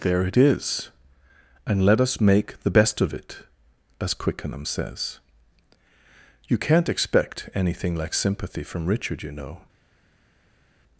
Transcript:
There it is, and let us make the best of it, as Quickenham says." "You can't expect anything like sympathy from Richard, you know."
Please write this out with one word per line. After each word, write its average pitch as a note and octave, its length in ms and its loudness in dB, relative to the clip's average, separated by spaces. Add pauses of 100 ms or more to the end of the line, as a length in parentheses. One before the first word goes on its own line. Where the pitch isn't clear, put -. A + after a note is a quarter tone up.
There F#2 240 2
it F#2+ 100 -4
is, - 540 2 (760)
and G2 180 2
let G#2+ 160 6
us - 180 0
make G2+ 440 4
the F#2+ 80 0
best G#2+ 320 4
of D#2 120 0
it, - 300 -14 (560)
as - 160 -6
Quickenham D2 500 -6
says." - 580 -8 (1300)
"You A#2 120 2
can't E3 320 2
expect - 640 -2
anything F2 400 -2
like E2 180 -6
sympathy F#2+ 500 -4
from E2 220 -6
Richard, F2 380 -4
you D2+ 80 -10
know." D2 320 -12 (1400)